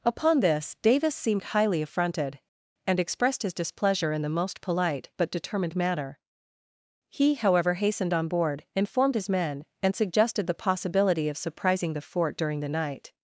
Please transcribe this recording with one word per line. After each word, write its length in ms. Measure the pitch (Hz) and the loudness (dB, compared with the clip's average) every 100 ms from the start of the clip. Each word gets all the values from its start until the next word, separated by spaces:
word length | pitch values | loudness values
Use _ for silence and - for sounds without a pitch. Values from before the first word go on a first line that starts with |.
Upon 360 | 240 - 320 311 | -2 0 2 4
this, 360 | 185 151 - - | 4 2 -4 0
Davis 320 | 220 269 311 | 4 4 2
seemed 420 | - 233 208 - | -2 0 0 0
highly 280 | 214 214 170 | 0 2 2
affronted, 560 | 151 - 175 170 139 135 _ _ _ _ - | 0 -2 -2 -2 -4 -6 _ _ _ _ -2
and 140 | 180 | 0
expressed 440 | 170 - 247 262 | -2 0 0 0
his 100 | 190 | -6
displeasure 580 | - 165 - 202 196 156 | -4 -6 0 0 2 0
in 80 | 156 | 0
the 180 | 151 165 | -2 -2
most 220 | 185 - | -4 -6
polite 480 | - 175 180 139 - - | -4 -2 0 -4 -8 -4
but 140 | 165 | -2
determined 440 | 175 - 202 175 | -2 -4 -4 -2
manner. 460 | 170 180 170 135 143 _ _ _ _ _ _ _ _ _ | 0 -2 -2 -6 -12 _ _ _ _ _ _ _ _ _
He, 280 | - 285 285 | 0 2 4
however, 400 | 214 180 170 180 | 4 4 2 2
hastened 360 | 208 - 180 | 0 0 0
on 160 | 165 160 | 0 0
board, 380 | 175 160 147 _ | 0 0 -2 _
informed 400 | 190 202 - 269 | -2 0 2 2
his 160 | 240 190 | 0 -2
men, 360 | 185 165 139 - _ | -2 -2 -6 -12 _
and 100 | 190 | -2
suggested 540 | - 202 202 226 - 170 | 0 0 2 2 0 -2
the 120 | 170 | -2
possibility 680 | 190 185 185 185 202 165 151 | -2 -2 0 2 2 2 0
of 100 | 147 | -2
surprising 540 | 165 - 190 185 165 | -8 -2 0 0 -2
the 100 | 151 | -4
fort 340 | - 180 160 - | -4 -2 -2 0
during 220 | 156 147 | -2 -2
the 100 | 147 | -2
night. 440 | 156 156 135 - _ | -4 -4 -8 -14 _